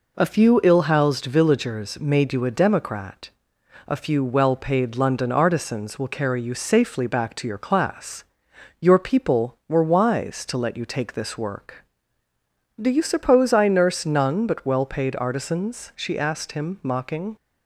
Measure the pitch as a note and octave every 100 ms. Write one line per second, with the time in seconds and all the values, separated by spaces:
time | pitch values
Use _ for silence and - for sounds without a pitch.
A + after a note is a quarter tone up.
0 | _ - F#3 - A3+ A#3+ F3+ F3 D#3 D#3
1 | D3 C3 B2+ D3 D#3+ C3+ B2 A2 G#2 -
2 | D3 C#3+ C3+ C3 B2 A#2+ G3 G3 - G#2+
3 | F#2+ - - _ _ _ _ - - -
4 | - D3 B2+ C3+ C3+ B2+ - C3 B2 A2+
5 | C3+ B2+ B2 B2+ E3+ E3 - A#2 G#2 -
6 | C3+ - C#3 B2 A#2+ B2 - A3+ A#3+ -
7 | B2 B2+ A2+ - A#2+ G2+ - G3 C#3 -
8 | - - _ _ _ - - _ E3+ F#3
9 | - C4 - A#2+ B2 _ _ D#3+ D#3+ F3
10 | A3+ D#3+ - - - B2+ A#2 A#2+ A#2+ -
11 | A#2+ - A2 - G#2+ G2+ - - _ _
12 | _ _ _ _ _ _ _ - A3+ C4+
13 | - E4 - B3+ B3+ A3 G#3 F#3 F3+ F3+
14 | D#3+ D3 C3+ F3 A3+ E3+ C3 C3 C3+ -
15 | C3+ - B2 C3+ - E3+ G#3 A#3+ - -
16 | - - D3 D#3+ - D3+ D#3 G3 C3 B2+
17 | B2+ D#3 G3 G#3+ _ _